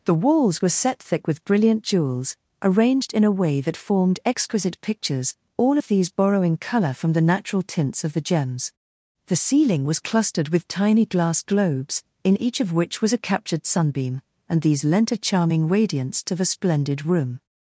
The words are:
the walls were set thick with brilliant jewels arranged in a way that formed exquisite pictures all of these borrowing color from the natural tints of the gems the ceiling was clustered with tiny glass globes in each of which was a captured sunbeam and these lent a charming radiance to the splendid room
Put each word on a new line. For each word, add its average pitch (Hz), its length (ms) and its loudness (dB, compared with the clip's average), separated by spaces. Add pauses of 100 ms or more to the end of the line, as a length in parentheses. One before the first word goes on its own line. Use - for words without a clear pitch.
the 180 100 4
walls 240 480 2
were 185 60 2
set - 280 -2
thick - 300 -4
with 156 180 -4
brilliant 214 380 2
jewels 131 520 -2 (280)
arranged 233 500 2
in 214 100 2
a 214 80 4
way 165 300 0
that 156 160 -4
formed 185 480 0
exquisite 220 560 -4
pictures 135 540 -4 (220)
all 277 200 2
of 294 140 -2
these 190 200 2
borrowing 196 480 2
color 190 360 -2
from 160 180 -2
the 165 100 2
natural 180 420 0
tints - 420 -4
of 151 100 -6
the 165 80 -2
gems 131 520 -4 (520)
the 185 100 -2
ceiling 226 500 2
was 156 140 -2
clustered 185 500 -2
with 165 180 0
tiny 214 400 2
glass 170 340 0
globes 170 600 -2 (200)
in 190 160 4
each 233 220 -4
of 180 120 -2
which 170 280 -2
was 214 100 2
a 233 120 -2
captured - 420 -4
sunbeam 135 560 -2 (260)
and 165 140 0
these 147 240 0
lent 190 260 2
a 233 60 -2
charming 160 500 0
radiance 156 580 -2
to 185 100 -4
the 180 100 -2
splendid 143 640 -2
room 139 320 0 (220)